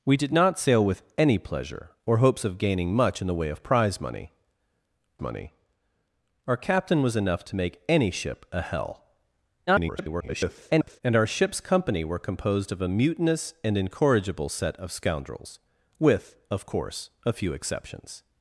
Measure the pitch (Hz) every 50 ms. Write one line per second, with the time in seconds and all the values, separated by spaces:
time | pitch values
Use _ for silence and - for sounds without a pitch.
0 | _ 139 139 135 147 135 147 165 180 190 - - - 139 123 113 104 98 92 -
1 | _ _ _ - 156 147 113 90 - - 78 67 65 69 62 - - - _ _
2 | _ - 113 113 123 131 127 - - 104 90 95 107 101 95 92 87 87 98 123
3 | 123 98 - - 101 92 90 82 80 76 76 - - - 131 120 110 104 90 -
4 | 73 62 58 50 52 - _ _ _ _ _ _ _ _ _ _ _ _ _ _
5 | _ _ _ _ 71 60 57 50 50 - _ _ _ _ _ _ _ _ _ _
6 | _ _ _ _ _ _ _ _ _ - 123 - - - 190 190 - - 180 151
7 | 135 123 110 113 101 95 87 85 - - - 95 90 90 - _ _ - 165 165
8 | 123 92 - - - 73 62 _ - _ - 90 80 - - 73 52 - - -
9 | _ _ _ _ _ _ _ _ _ _ _ _ _ - 190 196 85 - - -
10 | - 78 78 87 - - - - - - - - - - 160 160 - - - _
11 | - 127 117 113 110 110 - - 117 - - - _ - 185 185 180 - 107 82
12 | 80 78 85 85 - - 95 - - 107 101 101 98 - 101 92 95 90 92 107
13 | 127 160 165 - 170 160 160 156 - - - _ - 110 104 98 95 92 - -
14 | 156 143 127 107 92 98 78 - 73 69 - - 92 80 - - 92 85 - -
15 | - 101 82 73 67 - - - - - - _ _ _ _ _ _ _ _ _
16 | 156 147 110 92 - - _ _ _ _ 104 95 - - - 92 64 50 - -
17 | - - _ _ _ 117 117 - 104 87 71 67 - - - - - - - 50
18 | - - - - _ _ _ _